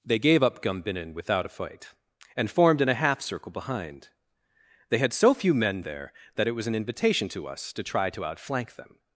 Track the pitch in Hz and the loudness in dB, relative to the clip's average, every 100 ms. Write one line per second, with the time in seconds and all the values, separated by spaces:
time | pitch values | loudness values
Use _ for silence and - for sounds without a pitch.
0 | - 113 139 160 127 - 110 95 95 92 | 0 2 4 6 4 2 -4 -4 -4 -6
1 | 82 82 82 98 87 - 87 - - _ | -8 -8 -2 -2 -2 -8 -10 -10 -20 _
2 | _ _ - - 110 - 170 151 131 117 | _ _ -12 -6 -2 4 6 6 2 2
3 | 147 135 - 90 - 90 131 120 80 69 | 0 0 -6 -10 -10 -10 -6 -6 -6 -12
4 | - _ _ _ _ _ _ _ _ 117 | -20 _ _ _ _ _ _ _ _ 0
5 | 131 - 226 269 185 135 107 95 78 71 | 0 6 6 6 4 4 2 0 -8 -10
6 | 71 - - - 110 117 113 110 107 120 | -12 -16 -10 -2 0 0 -2 -2 -4 0
7 | 226 214 98 95 71 69 - - 101 110 | 0 2 -2 -6 -8 -10 -10 -10 -4 0
8 | 95 101 80 82 - 131 120 - - _ | -2 -2 -8 -8 -6 -6 -6 -14 -20 _
9 | _ | _